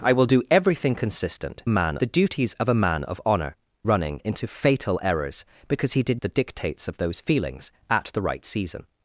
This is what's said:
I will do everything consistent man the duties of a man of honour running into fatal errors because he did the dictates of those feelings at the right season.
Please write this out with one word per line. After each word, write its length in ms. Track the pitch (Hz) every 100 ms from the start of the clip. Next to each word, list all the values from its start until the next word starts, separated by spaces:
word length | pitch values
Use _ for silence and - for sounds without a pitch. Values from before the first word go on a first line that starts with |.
I 100 | 127
will 120 | 127
do 180 | 123 131 -
everything 460 | 180 190 165 -
consistent 680 | 120 110 - 90 - 69 - -
man 300 | 104 82 71
the 80 | 120
duties 480 | 170 190 - 120 -
of 80 | 113
a 60 |
man 300 | 117 92 80
of 160 | 71 90 110
honour 300 | 101 71 - _ _
running 400 | 107 101 78 71
into 240 | 107 - -
fatal 500 | - 143 135 - 92
errors 400 | 95 82 71 - - _ -
because 260 | 143 135
he 100 | 139
did 180 | 127 120
the 80 | 95
dictates 600 | - 127 - 82 69 -
of 100 | -
those 220 | 87 85
feelings 500 | - 147 73 67 - _ _
at 220 | 113 -
the 100 | 110
right 220 | 92 69
season. 420 | - 110 90 - - _